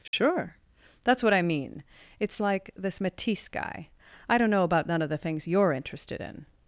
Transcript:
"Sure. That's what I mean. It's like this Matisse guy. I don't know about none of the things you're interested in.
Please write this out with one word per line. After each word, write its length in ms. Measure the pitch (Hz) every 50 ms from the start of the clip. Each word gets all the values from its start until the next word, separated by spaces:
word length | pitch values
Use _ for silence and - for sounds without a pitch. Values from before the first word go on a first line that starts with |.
"Sure. 540 | _ - - - 220 294 359 320 135 - - _ _ _ _ _ _ - _ _ _
That's 180 | 233 262 254
what 120 | 240 220 202
I 100 | 185 175
mean. 400 | 170 160 147 135 - - 151 - _ - - - - - _
It's 200 | 214 202 - -
like 340 | 208 202 196 190 196 - _
this 280 | - 190 190 - -
Matisse 480 | 190 185 - - - 240 208 - - -
guy. 400 | - - - - - - 160 - - _ - - - - - -
I 100 | 233 240
don't 120 | 233 220
know 140 | 208 196 180
about 220 | 165 175 160 156
none 160 | - 170 165
of 60 | 156 147
the 100 | 156 151
things 300 | - 165 160 156 - 160
you're 240 | 170 196 202 175
interested 480 | 143 131 - - - - - - 123 -
in. 260 | - - - - 147 _ _ _ _